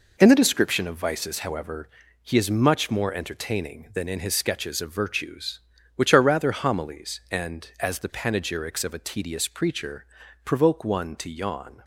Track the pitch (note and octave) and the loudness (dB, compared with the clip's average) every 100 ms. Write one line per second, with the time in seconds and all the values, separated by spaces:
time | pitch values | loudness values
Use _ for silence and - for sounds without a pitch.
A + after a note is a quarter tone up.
0 | _ - G3+ C#4 B3+ - G#2 - F2+ E2 | _ 8 10 10 6 2 0 0 -4 -4
1 | E2+ D#2+ D#2+ D2+ F2 D#2 D2+ D#2 D2+ - | -4 -4 -8 -8 -6 -6 -6 -10 -12 -20
2 | _ _ - B2 G2 G#2+ C3+ D#3 - G#2 | _ _ 2 2 2 4 4 4 0 0
3 | G2 F2 E2 G2 - G#2+ D2+ D2 D#2+ - | -2 -4 -8 -10 -4 -4 -4 -12 -10 -6
4 | F2 F#2+ F#2 - - F#2+ E2+ - E2+ F#2+ | -4 -6 -4 -2 -2 -4 -6 -8 -6 -4
5 | G2+ - D#2+ E2 - - _ _ _ - | -4 -4 -8 -10 -12 -12 _ _ _ -2
6 | B2+ D3 B2+ D#3 D3 - C#3 G2 D2+ D2 | 6 8 8 2 -2 0 -2 -2 -4 -10
7 | - - _ F2 F2 E2 - - F#2 F2+ | -12 -14 _ -6 -6 -10 -14 -6 -4 -4
8 | G2+ - A#2 G#2 E2+ E2+ D#2 - F2+ E2 | -8 -4 -2 -2 -4 -6 -6 -6 -8 -8
9 | - G#2 E2+ D#2+ - - E3+ - C#2+ C#2+ | -10 -8 -6 -6 -6 -2 -4 -4 -10 -12
10 | _ - - - - C3 D#3+ D#3 G#2+ F#2+ | _ -20 -20 -16 -4 4 4 4 -2 -2
11 | E2 D2+ F2 D#2+ G2 D2 C2+ A#1+ | -2 -8 -12 -6 -4 -6 -10 -20